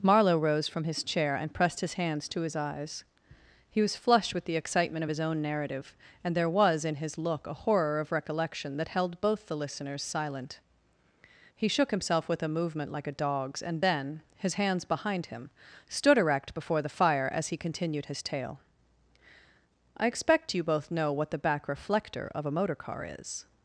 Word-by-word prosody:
Marlowe 195 -3 +8
rose 155 -1 +2
from 165 -2 -4
his 160 -2 -1
chair 150 -5 +1
and 155 +1 -4
pressed 175 -2 +2
his 185 - -2
hands 155 -5 -2
to 175 - -3
his 160 -1 -3
eyes. 145 0 -5 0.7
He 215 - +2
was 210 -1 +2
flushed 235 -5 +5
with 175 -1 -4
the 170 -2 0
excitement 160 0 +1
of 155 - -3
his 155 +1 -2
own 160 0 0
narrative, 145 -2 -4 0.3
and 175 -1 -1
there 170 -1 +3
was 175 -4 +5
in 155 -2 -1
his 155 +2 -6
look 160 -3 -2
a 145 - -6
horror 155 -6 +2
of 155 - -5
recollection 155 -2 -2
that 160 +1 -2
held 180 -1 -1
both 215 0 +1
the 160 - -4
listeners 140 -1 -6
silent. 145 -4 -5 0.9
He 220 - 0
shook 280 +5 +3
himself 170 -5 +1
with 170 0 -1
a 160 - 0
movement 155 -2 -2
like 150 0 -6
a - - -3
dog's, 140 -1 -2
and 170 -2 -4
then, 155 -4 +1 0.2
his 190 -4 -1
hands 195 -3 +1
behind 175 +1 -2
him, 120 +5 -12 0.4
stood 285 -2 +6
erect 145 -9 +2
before 160 -1 -1
the 150 - -5
fire 145 -7 +4
as 160 - -1
he 170 - -4
continued 155 -2 -3
his 140 -2 -6
tale. - - -5 1.4
"I 225 - +3
expect 320 +5 +3
you 175 -2 0
both 155 0 0
know 155 -3 +1
what 150 +3 -2
the 165 - -2
back 145 0 0
reflector 205 +10 -2
of 150 -1 -4
a 145 - -1
motor 185 +6 0
car - - -8
is." - - -8
160 Hz, 195 wpm, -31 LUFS, 150-175 Hz, 1.4 s, Marlowe